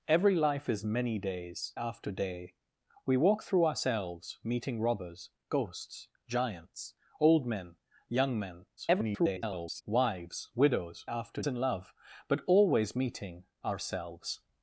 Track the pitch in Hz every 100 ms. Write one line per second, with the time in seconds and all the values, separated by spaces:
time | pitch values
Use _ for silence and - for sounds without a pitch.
0 | - 165 196 180 151 143 - 107 104 117
1 | 123 110 95 90 87 87 - - 120 113
2 | - 98 95 90 90 _ _ _ _ -
3 | - 131 170 208 - 185 165 135 135 113
4 | 92 85 - - 117 120 139 113 117 113
5 | 87 87 - _ _ 143 101 - - -
6 | - _ - 120 123 90 82 - - _
7 | _ - 151 165 123 107 90 87 _ _
8 | _ 120 135 113 98 87 - - - 190
9 | 110 104 165 95 107 92 85 - - 113
10 | 123 92 87 - - 117 143 113 87 -
11 | - 120 113 - 120 123 131 95 - _
12 | - - _ 139 - 190 202 123 107 127
13 | 131 - 98 87 - _ 117 98 - 92
14 | 85 85 - - _ _